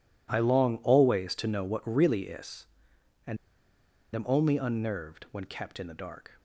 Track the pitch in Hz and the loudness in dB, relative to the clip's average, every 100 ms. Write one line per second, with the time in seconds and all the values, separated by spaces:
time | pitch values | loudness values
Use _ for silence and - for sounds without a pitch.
0 | _ _ - 113 117 131 127 113 - 135 | _ _ -4 0 4 4 2 0 4 6
1 | 131 101 92 - 113 104 92 107 - 117 | 8 4 -2 -6 -2 -2 -2 -4 -2 2
2 | 165 107 95 85 - - - _ _ _ | 2 2 -4 -12 -14 -18 -20 _ _ _
3 | _ _ - 110 _ _ _ _ _ _ | _ _ -10 -10 _ _ _ _ _ _
4 | _ 113 101 139 156 143 127 113 110 98 | _ -8 0 2 2 2 0 -2 -2 -4
5 | 78 - - 101 95 - 98 - 90 80 | -8 -16 -12 -10 -10 -10 -12 -10 -12 -10
6 | 92 78 - - | -12 -12 -20 -20